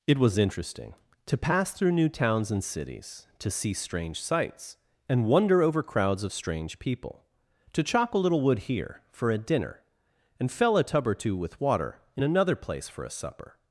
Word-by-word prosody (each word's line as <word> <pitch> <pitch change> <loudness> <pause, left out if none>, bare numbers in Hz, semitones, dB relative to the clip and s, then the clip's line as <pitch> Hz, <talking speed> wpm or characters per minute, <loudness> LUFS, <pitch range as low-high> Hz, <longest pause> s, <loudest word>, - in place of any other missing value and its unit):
It 145 -2 +6
was 115 -6 +4
interesting 100 -2 -2 0.3
to - - +1
pass 180 +5 +1
through 185 -3 +2
new 165 -2 +4
towns 110 -7 +1
and 100 -3 -1
cities, 70 -8 -9
to - - -4
see 105 -3 -2
strange 85 -2 -5
sights, - - -3 0.3
and 125 -4 +2
wonder 185 - +6
over 155 -1 +3
crowds 100 -4 0
of 100 - -5
strange 80 -2 -6
people; 125 -2 -6 0.5
to 160 - +2
chop 235 +8 +1
a - - +5
little 175 -5 +3
wood 135 -4 +4
here, - - -6
for 120 - -2
a 110 - +2
dinner, 110 +1 -2 0.6
and 125 +1 -2
fell 235 -3 +4
a - - +5
tub 150 -5 0
or 105 -3 +1
two 105 -2 -3
with 85 -2 -7
water, 140 -5 0
in 135 - -2
another 180 +4 +3
place - - -8
for - - -10
a - - -11
supper. - - -10
125 Hz, 195 wpm, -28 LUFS, 100-165 Hz, 0.6 s, It